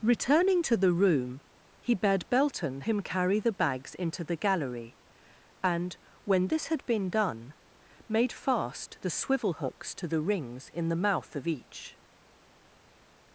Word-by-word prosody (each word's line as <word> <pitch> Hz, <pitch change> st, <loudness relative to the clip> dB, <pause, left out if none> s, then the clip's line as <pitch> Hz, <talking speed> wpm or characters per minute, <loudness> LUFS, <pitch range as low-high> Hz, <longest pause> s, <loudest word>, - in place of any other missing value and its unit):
Returning 320 Hz, -, +4 dB
to 235 Hz, -7 st, +3 dB
the 185 Hz, -1 st, +4 dB
room, 145 Hz, -8 st, +2 dB, 0.4 s
he 245 Hz, -, +2 dB
bade 195 Hz, -3 st, +1 dB
Belton 250 Hz, -, +1 dB
him 215 Hz, -2 st, 0 dB
carry 185 Hz, +3 st, +1 dB
the 230 Hz, +2 st, +2 dB
bags 135 Hz, -9 st, -2 dB
into 170 Hz, -1 st, -3 dB
the 170 Hz, +1 st, -2 dB
gallery, 135 Hz, -, -1 dB, 0.7 s
and, 175 Hz, 0 st, 0 dB, 0.3 s
when 185 Hz, -2 st, +3 dB
this 315 Hz, +10 st, -1 dB
had 320 Hz, -, -2 dB
been 210 Hz, -6 st, 0 dB
done, 150 Hz, -, -1 dB, 0.5 s
made 230 Hz, +3 st, +2 dB
fast 220 Hz, -, -2 dB
the 185 Hz, -, -2 dB
swivel 220 Hz, -, +1 dB
hooks 140 Hz, -4 st, -6 dB
to 180 Hz, -, -5 dB
the 160 Hz, -1 st, 0 dB
rings 140 Hz, -9 st, -3 dB
in 165 Hz, -1 st, -2 dB
the 165 Hz, -, +1 dB
mouth 195 Hz, +1 st, 0 dB
of 145 Hz, +2 st, -5 dB
each. 155 Hz, -6 st, -6 dB
185 Hz, 150 wpm, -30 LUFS, 155-220 Hz, 0.7 s, Returning